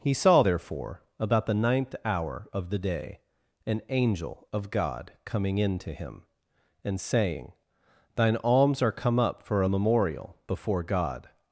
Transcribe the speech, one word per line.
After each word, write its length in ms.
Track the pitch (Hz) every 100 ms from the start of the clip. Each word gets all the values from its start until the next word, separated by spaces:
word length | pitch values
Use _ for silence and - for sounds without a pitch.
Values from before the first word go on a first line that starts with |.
He 120 | 143
saw 260 | 135 190 170
therefore, 640 | 104 87 - 73 55 78 _ _
about 260 | 107 110 -
the 80 |
ninth 400 | 104 117 131 131 - 113
hour 420 | 92 80 64 101
of 160 | 101 90
the 80 | 101
day, 420 | 92 82 - - _ _ _ _ -
an 160 | 107 -
angel 580 | 131 123 92 73 - _
of 180 | 107 101
God 420 | 110 80 60 - _ -
coming 320 | 107 98 98
in 200 | 101 92
to 140 | -
him, 300 | 73 76 50 _ _ _ _ _ _
and 160 | 101 98
saying. 520 | - 117 98 71 64 _ _ _ _ _ _ -
Thine 220 | 113 113
alms 440 | 117 127 143 139
are 100 | 120
come 280 | - 127 120
up 220 | 113 -
for 200 | - 101
a 80 | 95
memorial 680 | 98 104 117 92 65 50 - -
before 380 | 92 - 92
God. 460 | 85 95 78 62 - _ _